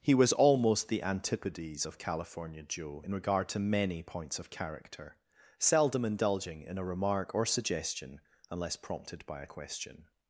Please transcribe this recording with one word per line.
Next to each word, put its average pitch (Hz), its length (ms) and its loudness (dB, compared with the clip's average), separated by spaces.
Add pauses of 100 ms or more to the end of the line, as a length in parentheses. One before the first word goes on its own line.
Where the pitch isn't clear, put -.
He 139 120 8
was 127 180 8
almost 123 540 6
the 107 160 -2
antipodes 87 800 -4
of 78 140 -8
California 82 640 -6
Joe 73 420 -8
in 95 100 -4
regard 95 360 0
to 104 100 -4
many 101 440 0
points 80 340 -8
of - 140 -12
character, 78 680 -10 (400)
seldom 135 480 4
indulging 98 560 0
in 92 160 -8
a 92 80 -4
remark 95 480 0
or 113 140 2
suggestion 76 760 -4 (300)
unless 87 240 -4
prompted - 500 -10
by 71 160 -8
a 71 60 -12
question. - 600 -12 (220)